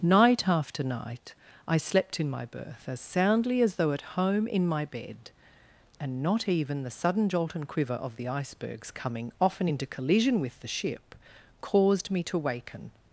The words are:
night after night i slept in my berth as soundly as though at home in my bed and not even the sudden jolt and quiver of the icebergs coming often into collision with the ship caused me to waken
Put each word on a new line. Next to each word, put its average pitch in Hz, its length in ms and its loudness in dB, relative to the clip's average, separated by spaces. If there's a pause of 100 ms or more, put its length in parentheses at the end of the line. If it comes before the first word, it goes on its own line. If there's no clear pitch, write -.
night 214 440 6
after 160 360 0
night 120 520 -6 (320)
i 160 100 2
slept - 420 0
in 156 80 -2
my 127 180 -6
berth 120 420 -12
as 131 120 -6
soundly 226 600 2
as 220 140 2
though 156 160 2
at 143 100 -2
home 196 460 0
in 180 180 2
my 156 180 0
bed 117 460 -10 (720)
and 131 240 -4
not 202 260 0
even 147 320 0
the 127 80 -6
sudden 190 400 0
jolt 170 240 0
and 151 140 -6
quiver 131 260 -2
of 117 220 -6
the 120 120 -6
icebergs 123 640 -6
coming 117 500 -6
often 180 300 2
into 143 200 0
collision 220 520 2
with 131 220 -4
the - 80 -12
ship - 480 -8 (440)
caused 196 500 4
me 180 120 0
to 175 160 -2
waken 123 540 -6 (200)